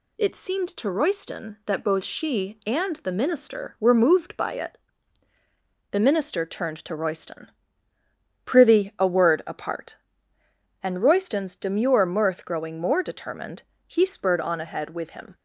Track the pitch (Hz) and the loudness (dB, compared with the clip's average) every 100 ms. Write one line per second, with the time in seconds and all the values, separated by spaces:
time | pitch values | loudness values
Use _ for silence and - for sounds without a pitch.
0 | _ - 247 - - 381 359 - 214 180 | _ -2 0 0 -2 -2 -4 -4 -4 0
1 | 320 403 - - 202 208 - 196 214 196 | 0 0 -4 -6 -12 -12 -4 -2 0 -2
2 | 190 - 311 233 190 220 - 269 381 302 | -2 -6 -2 -2 -4 -6 -4 -2 -2 -4
3 | - 180 294 339 - - - _ 226 240 | -4 -2 -2 -2 -6 -8 -10 _ 4 6
4 | 254 359 - - - 85 - _ _ _ | 6 4 2 -6 -6 -4 -8 _ _ _
5 | _ _ _ _ _ _ _ _ _ 202 | _ _ _ _ _ _ _ _ _ 2
6 | 226 320 - 180 165 - 165 156 - 156 | 2 2 0 -4 -6 -6 -6 -8 -10 -4
7 | 160 160 - - - _ _ _ _ _ | -4 -4 -8 -12 -20 _ _ _ _ _
8 | _ _ _ _ - 254 233 220 196 - | _ _ _ _ 4 8 10 8 4 -2
9 | 190 180 180 151 - - - - - - | 0 4 4 2 -4 -10 -8 -8 -10 -20
10 | _ _ _ _ _ _ _ _ 190 180 | _ _ _ _ _ _ _ _ -6 0
11 | 233 370 - 202 190 - 190 202 254 247 | 2 2 0 -4 -6 -6 -4 0 2 2
12 | 180 190 208 180 - 165 160 160 175 339 | 2 2 0 -2 -8 -6 -6 -6 -2 -2
13 | 277 - - - - 175 _ _ _ - | -2 -8 -12 -10 -10 -12 _ _ _ 0
14 | 370 - 190 175 151 165 165 - 151 165 | 0 0 0 0 -2 -6 -6 -6 -6 -8
15 | 160 - - - | -10 -12 -18 -20